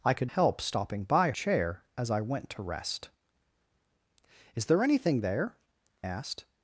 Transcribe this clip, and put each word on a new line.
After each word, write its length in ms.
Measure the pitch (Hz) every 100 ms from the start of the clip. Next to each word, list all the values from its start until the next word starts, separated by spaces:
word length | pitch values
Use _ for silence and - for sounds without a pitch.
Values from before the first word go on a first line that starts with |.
I 100 | 131
could 180 | 131 123
help 340 | - 160 -
stopping 440 | - 92 101 104
by 280 | 98 156 175
chair 520 | 117 - 165 85 95 _ -
as 140 | 117
I 100 | 107
went 300 | 107 135 -
to 120 | -
rest."' 480 | 95 78 - - - _ _ _ _ _ _ _ _ _ _ _ _ - -
Is 120 | - -
there 160 | 170
anything 380 | 262 285 175 131
there?' 360 | 98 104 196 _ _ _ _ _
asked. 440 | 92 92 - - - _